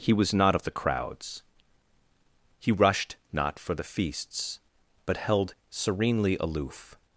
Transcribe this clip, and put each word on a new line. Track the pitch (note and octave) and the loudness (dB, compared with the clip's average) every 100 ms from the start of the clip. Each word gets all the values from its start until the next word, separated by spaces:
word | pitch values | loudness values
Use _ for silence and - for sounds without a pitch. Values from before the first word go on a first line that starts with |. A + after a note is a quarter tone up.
He | - | 2
was | G#2 G2 | 2 2
not | G2 G2 | 4 4
of | F2 | 4
the | - | -2
crowds. | - - B1+ B1 - - - _ _ _ _ _ _ _ _ _ _ _ _ | -2 -2 -2 -4 -10 -14 -16 _ _ _ _ _ _ _ _ _ _ _ _
He | - | 0
rushed | G2 G2 G2 - - _ | 6 6 6 -6 -12 _
not | D2+ D2 - | -2 -2 -4
for | - | -6
the | E2 | -6
feasts, | D#2 - F2 - - - - - _ _ _ _ | -4 -4 -2 -4 -10 -10 -10 -12 _ _ _ _
but | - F#2 | -6 -4
held | - G#2 F#2+ - _ | 0 0 0 -6 _
serenely | - - F#2+ A#2 A#2 G2+ F#2+ | -6 -4 0 0 2 2 0
aloof. | E2 D#2 C2+ - - - _ | -2 -4 -6 -10 -20 -20 _